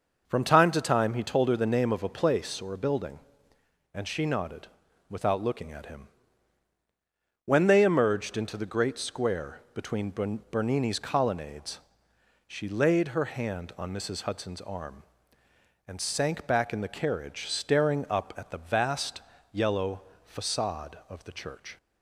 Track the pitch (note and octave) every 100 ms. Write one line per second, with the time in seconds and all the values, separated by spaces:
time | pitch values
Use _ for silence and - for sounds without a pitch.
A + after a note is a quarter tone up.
0 | _ _ _ B2+ B2+ D#3+ E3+ D#3 - A#2+
1 | A2 A#2+ G#2+ C3+ B2+ A#2 A2+ A#2+ A#2+ G#2
2 | F#2+ - E3 A2+ - - F#2+ F#2+ C3+ C#3
3 | E2+ C#2+ - _ _ _ _ _ _ G2
4 | G2 - D#3 B2 E2+ F2 - _ _ _
5 | _ G2 G#2 G2 A2 - D#2+ D2 - C#2+
6 | C#2+ _ _ _ _ _ _ _ _ _
7 | _ _ _ _ - C#3+ F#3+ G3 G3+ D#3+
8 | A2+ G#2 - A2 G#2+ G#2+ G#2 A2 A#2+ C3+
9 | - - A#2+ F2+ C#2+ - _ - - A2
10 | G2+ F#2 G2+ G#2+ - A2+ A2+ C#3 A#2+ G2+
11 | - C#3+ B2 F2 D2 D2 - - _ _
12 | _ _ _ _ _ - G#2 G#2 D3 E3+
13 | D#3+ D#3 D3 B2 A2+ F#2 F2 - F2+ G2
14 | - F#2 - F#2+ F#2+ F2+ - F#2+ D2 C#2
15 | - _ _ _ _ _ _ _ - F#2
16 | - - C#3+ E3 - A#2+ A#2 G#2+ G2 -
17 | D3+ F#2 C#2+ - - - - C#3+ D3+ C#3+
18 | C3 G2+ - - F#2+ F2 E2 A2+ B2 C#3
19 | - - - - _ G2+ A2 G2+ F#2+ F#2+
20 | - - _ - - - G#2+ D#2+ D2 -
21 | - F2 - - - C2+ - - _ _